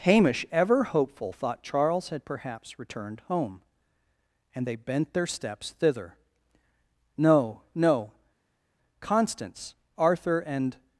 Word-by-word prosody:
Hamish, 195 +1 +5
ever 235 +11 +4
hopeful, 140 - -1
thought 85 - -5
Charles 165 +6 0
had 155 -4 -8
perhaps 130 -5 -10
returned 105 -1 -11
home: 125 - -3 0.9
and 125 -1 -4
they 120 -2 -4
bent 135 +6 -3
their 175 -1 0
steps 105 -9 -7
thither. 135 - -1 1.0
No, 145 -8 +5
no; 125 -11 +3 0.9
Constance, 215 +1 -2 0.2
Arthur, 165 0 +2
and 135 -4 -3
150 Hz, 110 wpm, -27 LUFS, 120-170 Hz, 1.0 s, Hamish